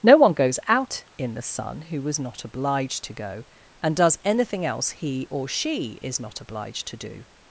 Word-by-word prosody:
No 255 +6 +13
one 285 - +9
goes 130 -3 +3
out 250 +4 +3
in 125 -5 -5
the 120 - -7
sun 125 - -5
who 155 -4 -4
was 150 +1 -1
not 125 -3 -7
obliged 135 +3 -2
to - - -11
go, 105 0 -9 0.4
and 155 -1 +2
does 170 -1 +6
anything 205 -4 +1
else - - 0
he 130 -4 -5
or 135 -1 -4
she 215 - -2
is 130 -1 -2
not - - -10
obliged - - -8
to - - -8
do. - - -12
140 Hz, 200 wpm, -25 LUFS, 130-185 Hz, 0.4 s, No